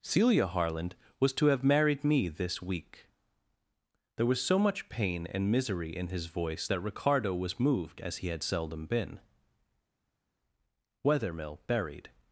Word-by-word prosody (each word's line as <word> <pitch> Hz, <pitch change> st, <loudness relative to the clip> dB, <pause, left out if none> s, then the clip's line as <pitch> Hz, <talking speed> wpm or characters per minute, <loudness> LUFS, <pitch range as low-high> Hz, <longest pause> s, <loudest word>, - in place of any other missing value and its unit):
Celia 220 Hz, -, +4 dB
Harland 85 Hz, 0 st, -2 dB, 0.2 s
was 135 Hz, 0 st, +4 dB
to 150 Hz, -, +3 dB
have 140 Hz, -3 st, +4 dB
married 145 Hz, +1 st, +4 dB
me 145 Hz, -8 st, +3 dB
this 90 Hz, +2 st, -4 dB
week." 90 Hz, -2 st, -7 dB, 1.1 s
There 115 Hz, -, +1 dB
was 125 Hz, +1 st, +2 dB
so 185 Hz, -, +4 dB
much 200 Hz, -1 st, +1 dB
pain 90 Hz, -6 st, -2 dB
and 95 Hz, +2 st, -1 dB
misery 95 Hz, -10 st, 0 dB
in 90 Hz, 0 st, -4 dB
his 90 Hz, -2 st, -4 dB
voice 85 Hz, -1 st, -4 dB
that 100 Hz, -3 st, 0 dB
Ricardo 105 Hz, +1 st, 0 dB
was 90 Hz, +3 st, -4 dB
moved 125 Hz, -, +1 dB
as -, -, -5 dB
he 90 Hz, -, -5 dB
had 80 Hz, -3 st, -4 dB
seldom 80 Hz, -1 st, -3 dB
been. 120 Hz, +1 st, -3 dB, 1.8 s
Wethermill 80 Hz, -, 0 dB
buried -, -, -2 dB
95 Hz, 145 wpm, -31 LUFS, 85-135 Hz, 1.8 s, Celia